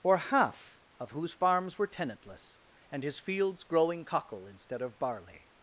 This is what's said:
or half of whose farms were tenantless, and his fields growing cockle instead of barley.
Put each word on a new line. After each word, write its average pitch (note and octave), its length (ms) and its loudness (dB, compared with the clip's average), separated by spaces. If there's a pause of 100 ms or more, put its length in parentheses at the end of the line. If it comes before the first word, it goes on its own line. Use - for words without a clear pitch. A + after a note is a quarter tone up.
or F#3 140 8
half - 600 0 (200)
of B2 120 -10
whose D#3+ 220 -4
farms F3+ 440 2
were G3+ 100 0
tenantless, - 720 -8 (320)
and C#3 120 -6
his C#3+ 160 -4
fields F#3+ 440 -2
growing E3 420 2
cockle G#2+ 440 -4
instead G2+ 340 -8
of B2 180 -6
barley. G#2 500 -6 (140)